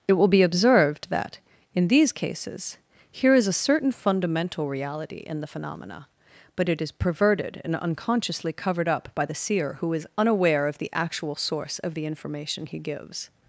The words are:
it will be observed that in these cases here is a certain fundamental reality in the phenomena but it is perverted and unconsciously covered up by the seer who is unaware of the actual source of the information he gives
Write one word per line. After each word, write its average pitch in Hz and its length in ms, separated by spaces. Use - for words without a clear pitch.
it 196 60
will 190 140
be 190 140
observed 180 680
that - 300
in 180 140
these 277 240
cases - 680
here 262 260
is 233 120
a 190 60
certain 277 380
fundamental 175 760
reality 143 580
in 156 160
the 151 60
phenomena 147 640
but 180 140
it 160 120
is 151 100
perverted - 720
and 165 120
unconsciously 170 760
covered 170 360
up 151 260
by 147 120
the 151 80
seer 175 460
who 165 140
is 160 140
unaware 180 500
of 147 100
the - 140
actual 165 440
source - 440
of 165 140
the 156 120
information 151 600
he 160 120
gives - 520